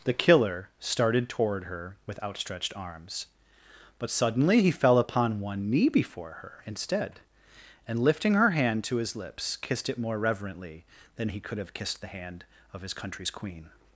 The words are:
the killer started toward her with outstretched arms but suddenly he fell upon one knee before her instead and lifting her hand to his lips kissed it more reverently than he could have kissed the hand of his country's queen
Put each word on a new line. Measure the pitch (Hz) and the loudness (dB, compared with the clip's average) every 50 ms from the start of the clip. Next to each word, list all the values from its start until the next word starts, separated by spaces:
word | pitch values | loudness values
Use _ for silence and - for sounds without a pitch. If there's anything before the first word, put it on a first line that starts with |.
| _ | _
the | 123 123 | 0 -2
killer | - - - 175 147 110 98 90 90 95 - _ _ | 2 6 8 8 8 8 2 -2 -6 -10 -14 _ _
started | - - - - 120 113 113 123 123 - | -6 -4 0 2 2 4 4 2 0 -2
toward | - - 117 104 101 95 90 | 0 0 0 0 0 -4 -6
her | 90 92 85 87 90 98 _ _ | -8 -10 -10 -10 -12 -14 _ _
with | - 101 - 107 | -12 -10 -8 -8
outstretched | 101 98 - - - 95 87 - - - | -8 -8 -8 -8 -8 -8 -6 -8 -8 -8
arms | 101 95 87 85 82 82 92 - - - _ _ _ _ _ _ _ _ - - - - - _ _ | -8 -10 -10 -12 -14 -14 -10 -10 -10 -10 _ _ _ _ _ _ _ _ -20 -20 -20 -20 -20 _ _
but | 120 113 | -4 -2
suddenly | - - 123 113 110 123 139 170 208 240 | 2 2 2 2 4 4 4 6 6 6
he | 196 180 | 6 4
fell | 143 - - 131 123 | 4 6 6 8 8
upon | 123 120 - - 123 120 113 110 104 | 8 6 4 2 2 2 2 0 -2
one | 98 101 101 98 98 104 | -4 -4 -4 -2 0 2
knee | 117 156 233 311 | 2 4 2 4
before | - - - - - 92 85 80 80 - | 4 2 0 0 -8 -12 -12 -12 -14 -14
her | - - - - - | -16 -16 -18 -14 -12
instead | 110 98 - - - 180 208 - 87 - - _ _ _ _ _ _ - - - - - _ _ | -10 -8 -8 -4 -4 -2 -2 -4 -6 -8 -18 _ _ _ _ _ _ -20 -20 -20 -20 -20 _ _
and | - 113 117 | -4 -2 2
lifting | 120 143 156 - - 214 202 | 4 2 2 4 2 2 4
her | 202 226 220 | 4 4 4
hand | 170 147 127 117 113 110 104 | 4 2 2 2 2 0 -2
to | - 127 | -2 -2
his | 117 117 107 - | -2 -2 -4 -6
lips | 113 92 80 - - - - - | -8 -10 -10 -10 -8 -6 -6 -6
kissed | - - - 131 113 - - | -8 -4 -4 -4 -2 -2 -4
it | 127 123 | -4 -4
more | 113 113 113 | -4 -4 -2
reverently | 107 107 113 113 95 104 98 90 85 92 85 78 82 _ _ - - - _ _ | 0 0 0 0 0 -4 -10 -10 -10 -12 -14 -14 -16 _ _ -20 -20 -20 _ _
than | - 117 110 | -6 -6 -4
he | 95 104 | -4 -6
could | - - 113 104 | -8 -6 -6 -6
have | 95 - _ | -6 -8 _
kissed | - 107 - - - | -8 -6 -6 -6 -6
the | - | -8
hand | 95 95 95 90 90 87 87 - _ _ - _ _ - | -12 -12 -12 -10 -10 -12 -14 -16 _ _ -20 _ _ -14
of | 92 | -12
his | 92 95 - | -10 -10 -10
country's | - - 98 87 - 92 - | -8 -8 -10 -10 -6 -6 -8
queen | - - - 101 87 80 78 78 - _ _ _ _ | -6 -6 -8 -8 -8 -10 -16 -18 -20 _ _ _ _